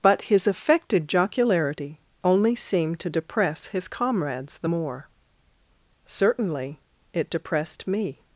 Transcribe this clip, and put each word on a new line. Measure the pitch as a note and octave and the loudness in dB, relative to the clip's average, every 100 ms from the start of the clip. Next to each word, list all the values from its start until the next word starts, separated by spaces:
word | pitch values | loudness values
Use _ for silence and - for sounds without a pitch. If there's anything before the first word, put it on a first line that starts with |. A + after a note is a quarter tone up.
But | F#3+ G3+ | 4 2
his | - G3+ G#3+ | 2 2 4
affected | F#3+ - D#4+ _ A#3 D3+ | 0 2 2 _ 0 2
jocularity | F#3 G3 - A#3+ F3 D3 D3 C#3+ D#3 _ _ | 0 2 2 2 2 0 -4 -10 -12 _ _
only | F3+ F#3+ A3 | 2 4 2
seemed | A#3+ - F#3 D#3+ E3 | 0 0 0 0 -2
to | F3 | -2
depress | D#3+ - - F3 D#3+ - | -4 -2 0 0 -2 -6
his | F#3 - | -6 -6
comrades | - B3 A3 D3 B2+ D3 - | -4 -2 0 -2 -4 -8 -6
the | |
more. | E3 E3+ D#3 B2+ - _ _ _ _ _ _ _ _ _ | -2 -2 -4 -8 -14 _ _ _ _ _ _ _ _ _
Certainly | - - G3 B3 G3 D3 C3 D3+ _ _ _ | -14 0 0 2 -2 -2 -6 -10 _ _ _
it | F3 D#3 | -4 -2
depressed | E3 - D#3 D#3+ - - | -4 -2 -2 -2 -8 -4
me. | G3+ F#3+ C3+ _ | -2 -2 -6 _